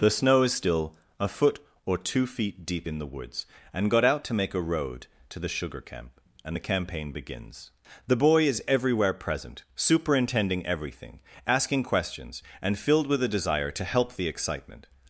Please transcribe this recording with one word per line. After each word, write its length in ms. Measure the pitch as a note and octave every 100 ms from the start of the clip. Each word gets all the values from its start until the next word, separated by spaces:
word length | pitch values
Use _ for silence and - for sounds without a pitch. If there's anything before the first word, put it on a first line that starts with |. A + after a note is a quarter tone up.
The 80 | G#2+
snow 320 | - C3+ C3+
is 100 | B2+
still 440 | - F#2 E2 D#2 _ _ _
a 80 | G2
foot 320 | - D3 - _ _
or 100 | -
two 300 | F2+ - -
feet 400 | B2+ - G#2 F#2+
deep 240 | E2 F2 D#2+
in 120 | D2+
the 140 | D2
woods, 320 | C2+ B1 - - - -
and 180 | F2+ G#2
got 140 | A2+
out 180 | B2 C#3+
to 140 | - A2
make 160 | G2
a 60 | F#2
road 460 | E2 E2 C2+ B1 - _ _
to 100 | E2+
the 80 | E2
sugar 340 | - E2+ C#2
camp, 400 | - A#1+ B1 _ _ _ D#2+
and 100 |
the 140 | E2+ -
campaign 460 | F#2+ F2+ E2+ D2+
begins. 560 | C#2 C#2 A#1+ A1 - - _ - - -
The 120 | B2
boy 260 | D3 D#3+
is 180 | D#3 A2+ -
everywhere 460 | C3+ B2+ A#2 G2
present, 500 | F#2 - D2+ B1 - _
superintending 920 | - - D#3+ D#3+ C#3 B2 A#2 G2 F2+ E2+
everything, 540 | E2+ D2 - A#1 - - - -
asking 360 | C3 - C#3
questions, 600 | B2 F#2+ - - A#1+ - - -
and 180 | F#2+ G2+
filled 300 | - D#3 D3
with 160 | C#3
a 60 | B2
desire 420 | G2+ F2 D2+ C#2+
to 140 | - F2+
help 300 | B2 B2 -
the 120 | E2+
excitement. 580 | - - C#2+ - - - _